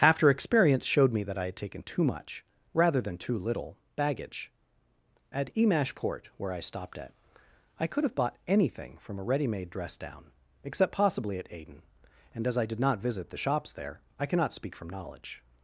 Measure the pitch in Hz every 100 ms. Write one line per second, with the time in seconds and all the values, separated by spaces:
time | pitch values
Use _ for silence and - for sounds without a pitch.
0 | 151 160 151 135 - 233 170 131 - -
1 | 135 110 98 95 92 - 101 - - -
2 | 151 76 - - _ _ _ 160 170 139
3 | 101 87 - 113 95 101 76 90 _ -
4 | 147 143 73 - - _ _ _ _ _
5 | _ _ _ 139 143 220 226 165 135 -
6 | 107 69 - - 95 90 - 95 92 -
7 | 67 _ _ _ _ _ _ _ 165 -
8 | 294 - 123 - - 208 175 - 65 82
9 | - 98 98 139 135 101 90 98 85 -
10 | 73 73 - _ _ _ 143 - 190 -
11 | 202 - 107 95 - 85 78 78 _ _
12 | - _ _ 117 120 123 113 110 135 110
13 | 117 104 87 87 135 151 - - 71 73
14 | _ - 139 175 147 - - - 82 95
15 | 80 69 - - _ _